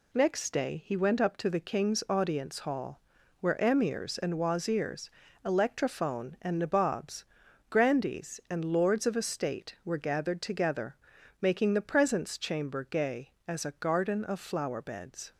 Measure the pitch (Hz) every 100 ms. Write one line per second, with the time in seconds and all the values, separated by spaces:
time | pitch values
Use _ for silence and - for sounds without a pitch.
0 | _ 240 302 - - 143 135 156 - 196
1 | 196 233 208 - 202 170 - 202 208 214
2 | - 190 180 151 135 - 156 135 127 139
3 | _ _ _ _ 180 - 226 277 185 -
4 | - - 175 165 165 170 196 220 156 -
5 | - - - _ - 185 226 - 262 -
6 | 156 120 123 165 180 170 165 196 175 -
7 | - - _ _ - _ _ 220 247 285
8 | 175 - - - _ 170 160 165 175 220
9 | 240 226 220 - 156 113 - - - 165
10 | 147 147 160 175 - 185 170 147 117 -
11 | _ - - _ 190 185 208 202 - 294
12 | 285 196 - - - 156 147 135 127 165
13 | 143 120 135 _ - 165 147 - 165 170
14 | 190 208 214 196 - 170 143 117 127 104
15 | 90 - -